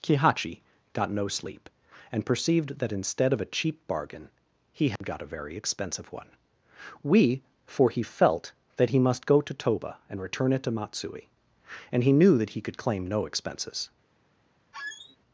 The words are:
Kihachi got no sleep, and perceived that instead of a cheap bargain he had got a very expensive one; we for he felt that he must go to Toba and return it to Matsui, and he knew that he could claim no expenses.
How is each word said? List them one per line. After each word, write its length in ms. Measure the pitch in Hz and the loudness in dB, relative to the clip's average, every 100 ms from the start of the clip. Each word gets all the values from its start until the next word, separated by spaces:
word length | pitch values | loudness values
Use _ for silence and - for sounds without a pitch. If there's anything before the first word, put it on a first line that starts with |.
Kihachi 600 | - 143 156 - - 85 _ _ _ | 2 4 4 2 -6 -10 _ _ _
got 180 | - 95 | -4 -2
no 160 | 101 101 | -2 -4
sleep, 420 | - - - - _ _ - - | -6 -8 -14 -20 _ _ -20 -6
and 140 | 113 | -6
perceived 540 | - 120 - 170 147 - | -2 -2 2 0 0 -6
that 120 | 113 | -4
instead 420 | 101 92 - 131 | -4 -6 0 0
of 60 | 127 | 2
a 60 | |
cheap 400 | 98 - 160 156 - | -2 -4 -4 -6 -6
bargain 420 | 80 73 78 78 _ _ _ _ | -6 -6 -12 -18 _ _ _ _
he 160 | - 147 | -2 -2
had 160 | 95 | 0
got 160 | - 80 | -6 -8
a 40 | |
very 300 | 76 80 73 | -8 -10 -8
expensive 560 | 90 - - 95 - 87 | -8 -8 -6 -6 -8 -10
one; 180 | - - _ _ _ _ - - - | -14 -14 _ _ _ _ -20 -20 -10
we 400 | 143 202 135 131 _ _ _ | 4 6 6 2 _ _ _
for 240 | - 127 | 2 4
he 100 | - | 4
felt 500 | 110 - 160 82 - _ _ - | -6 4 4 4 -6 _ _ 0
that 120 | 123 | 2
he 80 | 131 | 4
must 300 | 127 123 - | 4 2 4
go 140 | 147 | 2
to 120 | 143 | 2
Toba 440 | 139 - 107 - - _ | -4 -2 -2 -4 -14 _
and 100 | 98 | -10
return 340 | 95 - 131 | -8 -2 0
it 100 | 131 | 0
to 80 | 131 | -2
Matsui, 580 | 110 104 - 98 - _ _ _ _ - - - | -4 -6 -8 -10 -12 _ _ _ _ -20 -18 -2
and 120 | 123 | 2
he 80 | 123 | 4
knew 260 | 139 190 131 | 6 6 6
that 120 | 107 | 2
he 100 | 113 | -4
could 160 | - - | -8 -4
claim 280 | - 101 | -4 -2
no 220 | 92 107 80 | -2 -4 -2
expenses. 640 | - - - - - - _ _ _ _ _ _ _ _ - - 392 381 _ _ | -6 -8 -10 -10 -10 -12 _ _ _ _ _ _ _ _ -14 -14 -14 -20 _ _